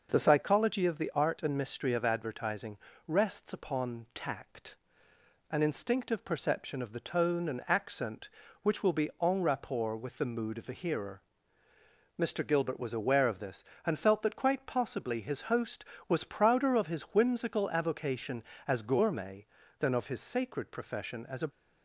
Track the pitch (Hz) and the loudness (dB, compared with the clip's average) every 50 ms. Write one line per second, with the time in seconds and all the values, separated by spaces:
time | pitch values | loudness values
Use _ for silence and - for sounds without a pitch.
0 | _ - - 131 - 170 147 147 - - 196 214 220 220 - 202 180 175 160 147 | _ 0 0 4 6 6 6 6 6 2 4 4 4 2 0 2 0 0 0 0
1 | 156 - - 143 147 165 165 - - 147 143 139 135 - - - - 131 120 117 | -4 -2 2 2 2 2 0 -2 -2 -2 0 0 -2 -2 -4 -2 0 0 2 2
2 | 110 117 113 107 - 113 107 - 120 110 107 101 - 110 104 - - - - - | 2 2 0 0 -2 -6 -6 -4 -4 -4 -4 -4 -8 -10 -10 -12 -18 -20 -20 -18
3 | _ - 156 185 220 202 - - - - - - - - 143 131 127 123 120 117 | _ 0 2 2 2 2 -2 -10 -10 -10 -10 -10 -6 -4 -2 -2 -2 -2 -4 -8
4 | 113 _ _ - - 143 110 98 - _ _ - _ - - _ _ _ _ _ | -10 _ _ -8 -6 -6 -6 -8 -10 _ _ -18 _ -18 -20 _ _ _ _ _
5 | _ _ _ _ _ _ _ _ _ _ - 151 151 151 143 - - - 240 262 | _ _ _ _ _ _ _ _ _ _ 0 2 2 2 0 -2 0 0 0 0
6 | - - 233 190 _ - 175 143 - 156 147 - - - - 131 123 104 107 120 | 0 -2 -4 -4 _ -4 -4 0 2 0 0 0 -2 -8 -6 -6 -6 -6 -8 -10
7 | _ - - 175 170 175 175 175 175 160 131 123 - - 175 196 - - - - | _ -2 0 0 2 2 0 -2 -2 -2 -4 -4 0 0 0 0 0 -6 -6 -6
8 | 135 110 110 - - - _ - - - - _ _ - - - - 190 156 156 | -6 -6 -6 -10 -14 -20 _ -20 -20 -20 -20 _ _ 0 0 2 0 2 2 2
9 | 151 147 - _ 175 175 190 196 180 160 135 - - - 135 120 113 110 110 110 | 0 -2 -2 _ 0 0 2 2 2 2 0 0 -2 -4 -2 0 0 0 -2 -4
10 | 113 - - - 139 123 117 113 110 110 110 117 - - 110 - - 170 151 113 | -6 -10 -4 -4 -4 -2 -2 -2 -4 -4 -4 -6 -8 -10 -10 -6 -4 -2 -2 -2
11 | 101 98 98 101 _ _ _ _ _ _ _ _ _ _ _ _ _ _ _ _ | -4 -6 -10 -12 _ _ _ _ _ _ _ _ _ _ _ _ _ _ _ _
12 | _ _ _ - 175 - - - 139 - 151 139 135 - - - 127 110 113 113 | _ _ _ -2 -2 -2 0 -4 0 2 4 4 4 2 -2 -4 -4 -4 -2 0
13 | 101 127 135 139 135 120 104 92 104 95 92 - - - - - - 165 156 - | 2 4 6 6 6 4 2 -2 -8 -10 -10 -14 -18 -20 -20 -6 -4 -4 -4 2
14 | - 220 214 214 - 214 - - - 262 277 269 - - - 254 240 - - 202 | 4 4 4 4 2 -2 0 2 2 2 2 0 -6 -4 -2 -2 -2 0 -4 -4
15 | - 127 120 117 98 123 147 - - - 233 240 233 - - - - - - - | -2 -2 -2 -2 -2 -4 -6 -6 0 0 2 2 2 -2 -8 -12 -14 -18 -18 -20
16 | - _ 180 160 - - - - 208 220 247 254 - 269 254 - 165 151 170 151 | 0 _ 0 0 0 -6 0 4 4 6 6 4 2 2 2 2 2 0 -4 -6
17 | - - - 202 240 247 247 233 - 220 - 220 202 - - 165 156 165 151 - | -6 2 4 4 4 4 2 0 -2 -2 0 0 0 2 0 0 0 0 -2 -2
18 | - 139 131 120 - - 127 117 - - - - - - 135 117 107 107 135 147 | -2 -2 -2 -2 -4 -6 -8 -8 -8 -12 -20 -10 -2 0 0 0 2 2 4 4
19 | 214 220 160 104 95 95 98 98 - _ _ _ - _ _ _ - 131 127 123 | 4 2 2 -2 -6 -6 -10 -14 -16 _ _ _ -20 _ _ _ 0 2 2 0
20 | - - 135 110 - - - 247 262 - - - 110 _ - - 113 - - 107 | 0 -2 -6 -6 -4 -2 -2 -2 -2 -2 -4 -6 -6 _ -10 -12 -8 -6 -6 -6
21 | 95 - - 113 113 - 135 123 160 147 _ _ _ _ _ _ | -6 -6 -8 -10 -8 -8 -6 -4 -4 -6 _ _ _ _ _ _